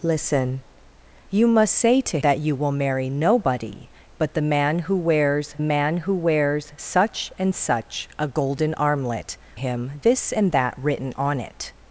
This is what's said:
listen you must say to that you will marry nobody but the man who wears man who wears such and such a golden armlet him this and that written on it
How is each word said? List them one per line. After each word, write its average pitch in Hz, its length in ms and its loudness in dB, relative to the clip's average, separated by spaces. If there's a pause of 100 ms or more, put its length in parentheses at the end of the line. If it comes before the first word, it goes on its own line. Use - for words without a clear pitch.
listen 135 580 0 (680)
you 214 160 4
must 220 280 4
say 247 280 4
to - 180 -4
that 143 180 2
you 151 160 0
will 143 160 0
marry 135 380 -2
nobody 143 800 0 (280)
but 156 180 -2
the 170 60 2
man 147 380 2
who 175 180 0
wears 147 640 2
man 151 380 0
who 190 180 -2
wears 151 600 0
such - 640 -2
and 190 160 0
such - 640 -4
a 151 100 -2
golden 139 460 -2
armlet 139 640 -2 (160)
him 123 480 -6
this 254 300 2
and 202 200 2
that 127 260 0
written 135 400 -2
on 139 220 -2
it - 320 -12 (200)